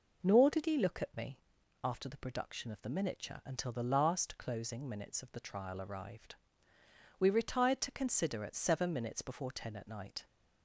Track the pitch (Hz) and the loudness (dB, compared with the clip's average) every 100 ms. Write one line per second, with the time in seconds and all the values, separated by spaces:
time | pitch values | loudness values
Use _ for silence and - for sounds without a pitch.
0 | _ _ 180 220 277 311 311 302 185 - | _ _ 6 8 8 6 2 2 2 0
1 | - - 113 135 _ _ _ _ 127 117 | -6 -4 -6 -8 _ _ _ _ -4 -2
2 | 131 - 131 120 - - 120 107 110 160 | -8 -8 -8 -6 -8 -8 -8 -6 -4 -2
3 | 196 - - - - 131 127 117 120 135 | -2 -4 -10 -10 -8 -6 -4 -4 2 4
4 | 156 180 - - - 117 113 120 143 104 | 4 2 -4 -6 -6 -4 -4 -6 -6 -6
5 | 101 - 123 - - 101 95 92 92 98 | -6 -8 -8 -12 -8 -8 -6 -6 -6 -8
6 | 98 110 - - _ _ _ _ _ - | -8 -14 -16 -20 _ _ _ _ _ -20
7 | - _ 190 214 226 254 247 262 - - | -20 _ 4 4 2 2 4 2 -2 -4
8 | 262 - 160 107 104 - - 160 180 147 | 0 2 2 -2 -4 0 2 2 2 0
9 | 117 - - - 131 - 113 107 98 107 | -4 -6 -8 -6 -8 -6 -8 -10 -10 -10
10 | 98 - - _ _ _ | -10 -12 -16 _ _ _